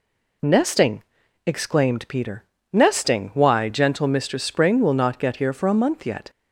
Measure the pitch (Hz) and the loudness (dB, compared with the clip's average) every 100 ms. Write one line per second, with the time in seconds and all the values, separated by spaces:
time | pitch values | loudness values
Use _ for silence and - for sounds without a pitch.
0 | _ _ _ _ 147 196 349 - 143 101 | _ _ _ _ 2 2 2 2 0 0
1 | _ _ _ _ - - - 156 131 120 | _ _ _ _ -6 -6 -2 0 0 -2
2 | - 131 117 98 _ _ _ 190 247 - | -6 -8 -8 -10 _ _ _ 2 4 2
3 | - 113 98 143 143 117 110 107 143 139 | -2 -2 -2 2 2 2 -2 0 0 0
4 | 143 139 - 135 - - 165 247 196 135 | -2 -2 -4 -8 -6 0 2 2 2 2
5 | 127 123 131 - 131 131 190 214 254 311 | 0 -2 -6 -2 -4 -2 -2 0 0 -4
6 | - 98 - _ _ | -8 -10 -14 _ _